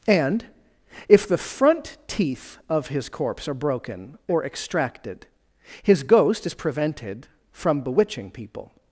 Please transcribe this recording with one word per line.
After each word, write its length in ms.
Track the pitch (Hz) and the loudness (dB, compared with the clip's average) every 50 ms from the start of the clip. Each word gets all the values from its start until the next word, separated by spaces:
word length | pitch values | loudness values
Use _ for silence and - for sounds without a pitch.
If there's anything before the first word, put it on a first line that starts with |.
| _ | _
And, 380 | - 208 170 139 135 190 233 - - - _ _ _ _ _ _ _ - - - | 2 2 2 2 0 -2 -4 -6 -10 -20 _ _ _ _ _ _ _ -20 -20 6
if 200 | - 208 202 - | 6 6 6 8
the 100 | - 185 | 2 -2
front 600 | 160 - - - - 269 294 330 330 - - - _ _ | -2 -2 -10 -2 2 4 4 4 2 -4 -14 -20 _ _
teeth 500 | - - - 185 139 127 - - - - - _ - | -8 -2 -2 -2 -2 -2 -8 -12 -20 -20 -20 _ -2
of 180 | 160 156 135 | -2 -2 -2
his 220 | - 139 139 123 | -2 -6 -6 -6
corpse 400 | - - - 151 120 98 - - | -6 -6 -4 -4 -4 -4 -6 -8
are 60 | 156 139 | -8 -6
broken 640 | 127 147 147 131 120 - - 104 90 95 123 151 - _ | -4 -2 -2 -2 -2 -6 -10 -12 -12 -12 -16 -18 -14 _
or 180 | - 175 160 - | -2 -2 -2 -2
extracted, 800 | 139 - - - - - 170 139 117 - - - 104 92 - - _ _ _ _ _ _ _ _ - - - | -4 -10 -10 -10 -4 -2 -2 -2 -2 -6 -10 -12 -12 -12 -12 -16 _ _ _ _ _ _ _ _ -20 -20 -2
his 220 | - - 196 143 | 4 4 4 4
ghost 440 | 139 - 220 226 156 160 226 - - | 6 6 6 6 6 4 2 -2 -4
is 80 | 175 - | -10 -10
prevented 760 | - - 160 127 147 147 156 151 - - 101 101 117 - _ _ _ _ _ | -6 -6 -6 -2 -2 -2 -2 -4 -6 -10 -10 -10 -12 -14 _ _ _ _ _
from 300 | _ - - 175 147 143 | _ -4 0 0 0 0
bewitching 480 | 123 127 127 196 208 - - - 98 95 | -2 0 2 2 2 2 -2 -12 -12 -12
people. 420 | - - 107 101 - - 101 - _ _ _ _ | -14 -14 -16 -14 -14 -16 -16 -16 _ _ _ _